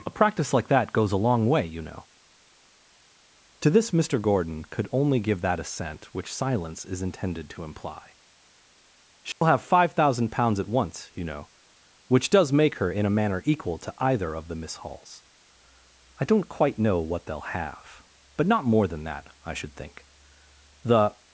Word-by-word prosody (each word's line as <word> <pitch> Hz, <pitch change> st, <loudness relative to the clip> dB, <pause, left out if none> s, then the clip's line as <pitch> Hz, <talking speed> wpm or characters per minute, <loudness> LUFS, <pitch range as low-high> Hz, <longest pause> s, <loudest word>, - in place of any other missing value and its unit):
A -, -, -6 dB
practice 210 Hz, -, +2 dB
like 125 Hz, -5 st, +2 dB
that 130 Hz, -6 st, +3 dB
goes 110 Hz, -2 st, +2 dB
a 100 Hz, 0 st, 0 dB
long 120 Hz, -2 st, +3 dB
way, 115 Hz, -, +3 dB
you 80 Hz, 0 st, -10 dB
know." 80 Hz, -, -14 dB, 1.5 s
To -, -, +4 dB
this 225 Hz, +5 st, +4 dB
Mister 160 Hz, -4 st, +2 dB
Gordon 90 Hz, -8 st, -1 dB
could -, -, -6 dB
only 135 Hz, 0 st, +2 dB
give 105 Hz, -4 st, -1 dB
that 90 Hz, -2 st, 0 dB
assent 80 Hz, -, -9 dB
which -, -, -8 dB
silence 105 Hz, -12 st, -4 dB
is 95 Hz, 0 st, -8 dB
intended 85 Hz, -4 st, -6 dB
to 85 Hz, -, -12 dB
imply. 75 Hz, -2 st, -14 dB, 1.1 s
"She'll 165 Hz, -1 st, +1 dB
have -, -, +4 dB
five 180 Hz, -3 st, +4 dB
thousand 135 Hz, -9 st, +2 dB
pounds 115 Hz, -3 st, +1 dB
at 95 Hz, -, -4 dB
once, 115 Hz, -5 st, -3 dB
you 90 Hz, -, -8 dB
know, 75 Hz, -3 st, -10 dB, 0.6 s
which 130 Hz, 0 st, +3 dB
does 185 Hz, -9 st, +5 dB
make 150 Hz, 0 st, +4 dB
her 95 Hz, -3 st, -1 dB
in 105 Hz, +3 st, -1 dB
a 100 Hz, +1 st, +1 dB
manner 105 Hz, -4 st, 0 dB
equal 145 Hz, -, -1 dB
to -, -, -10 dB
either 130 Hz, -12 st, 0 dB
of 80 Hz, 0 st, -10 dB
the 85 Hz, -, -8 dB
Miss 80 Hz, -1 st, -9 dB
Halls. -, -, -15 dB, 0.9 s
I -, -, -1 dB
don't 215 Hz, -5 st, +2 dB
quite 145 Hz, -6 st, 0 dB
know 105 Hz, -6 st, +2 dB
what 85 Hz, +2 st, -6 dB
they'll -, -, -8 dB
have, -, -, -9 dB, 0.4 s
but 150 Hz, -, +2 dB
not 230 Hz, -6 st, +3 dB
more 110 Hz, -4 st, +4 dB
than 80 Hz, -3 st, -10 dB
that, 75 Hz, -2 st, -10 dB, 0.2 s
I -, -, -8 dB
should -, -, -9 dB
think. -, -, -16 dB, 0.8 s
The 105 Hz, -3 st, +3 dB
110 Hz, 180 wpm, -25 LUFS, 85-135 Hz, 1.5 s, does